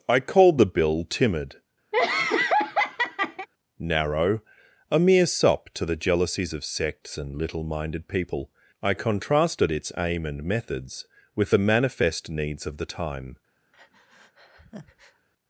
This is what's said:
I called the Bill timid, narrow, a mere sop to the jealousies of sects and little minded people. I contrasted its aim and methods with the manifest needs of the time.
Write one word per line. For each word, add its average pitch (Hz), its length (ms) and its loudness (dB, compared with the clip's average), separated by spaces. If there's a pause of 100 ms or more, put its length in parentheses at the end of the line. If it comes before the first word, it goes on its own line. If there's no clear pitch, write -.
I 123 100 6
called 175 420 6
the 104 80 8
Bill 80 380 0
timid, 80 520 -2 (2250)
narrow, 80 640 0 (480)
a 156 100 2
mere 180 260 6
sop - 480 0
to - 120 -4
the 82 120 -2
jealousies 87 560 -2
of 76 100 -8
sects - 540 -8
and 71 180 -8
little 80 280 -6
minded 78 440 -6
people. 82 420 -6 (320)
I 101 120 0
contrasted 113 800 0
its 78 260 -4
aim 85 280 -2
and 73 180 -6
methods 78 640 -6 (300)
with 104 160 0
the 107 80 6
manifest 107 720 0
needs 76 380 -4
of 73 100 -8
the 82 80 -4
time. 69 540 -8 (2000)